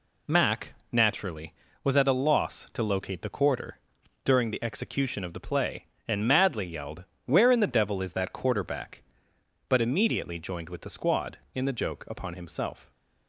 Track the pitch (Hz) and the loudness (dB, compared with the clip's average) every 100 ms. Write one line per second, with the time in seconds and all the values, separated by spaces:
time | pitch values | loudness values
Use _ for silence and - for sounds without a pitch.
0 | _ _ - 165 120 113 - - _ 120 | _ _ 0 2 2 0 -6 -16 _ 2
1 | 110 - 98 78 80 _ _ _ 135 135 | 4 2 -6 -6 -10 _ _ _ 2 4
2 | 135 131 143 131 80 - - - 110 98 | 4 2 4 2 0 -6 -10 -4 0 0
3 | - 90 104 - 143 135 - - _ _ | -2 -6 -8 2 2 2 -6 -14 _ _
4 | _ _ - 131 117 107 117 - 113 - | _ _ 2 4 4 -2 -6 -6 -6 -2
5 | 135 - 90 90 - 139 98 - _ _ | -2 -4 -6 -6 -4 -2 -2 -6 _ _
6 | - 101 110 151 190 123 90 80 71 80 | -4 0 2 4 4 0 -4 -6 -8 -10
7 | 90 _ - 151 247 247 202 117 101 98 | -14 _ 2 4 6 4 4 2 2 0
8 | 92 95 92 - 131 113 90 71 57 - | -2 -2 -4 0 0 2 0 -6 -8 -16
9 | _ _ _ _ _ _ _ 127 117 156 | _ _ _ _ _ _ _ 2 2 2
10 | 220 107 85 85 - 87 82 87 - - | 0 0 -4 -8 -6 -6 -6 -8 -8 -4
11 | 165 131 67 - _ 127 135 123 87 76 | 0 0 -2 -12 _ -4 -2 0 -2 -4
12 | - - 92 87 85 - 110 - - _ | -10 -8 -6 -6 -6 -4 -4 -6 -20 _
13 | _ _ | _ _